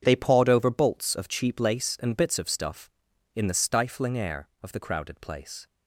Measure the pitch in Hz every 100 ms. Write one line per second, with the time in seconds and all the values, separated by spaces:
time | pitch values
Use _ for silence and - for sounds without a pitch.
0 | - 123 - 127 127 120 123 113 139 -
1 | - - 98 - 127 - 113 117 - -
2 | 120 113 170 - - - 76 - - _
3 | _ _ _ 113 104 90 - 117 123 -
4 | 127 123 92 73 - _ - 104 - 82
5 | 73 73 - 76 - - - _